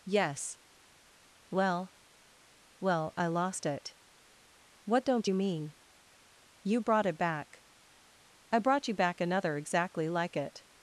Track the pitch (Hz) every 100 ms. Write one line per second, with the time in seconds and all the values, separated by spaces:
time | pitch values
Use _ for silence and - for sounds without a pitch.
0 | - 202 165 139 - - - - - -
1 | - - - - - 180 190 175 185 -
2 | - - - - - - - - 190 165
3 | 156 - 170 170 180 185 165 139 - -
4 | - - - - - - - - - 247
5 | 262 240 202 190 196 165 151 - - -
6 | - - - - - - 196 240 226 214
7 | 202 160 175 151 - - - - - -
8 | - - - - - 226 254 277 - 202
9 | 180 175 175 185 180 147 147 180 180 -
10 | 160 170 175 156 139 - - -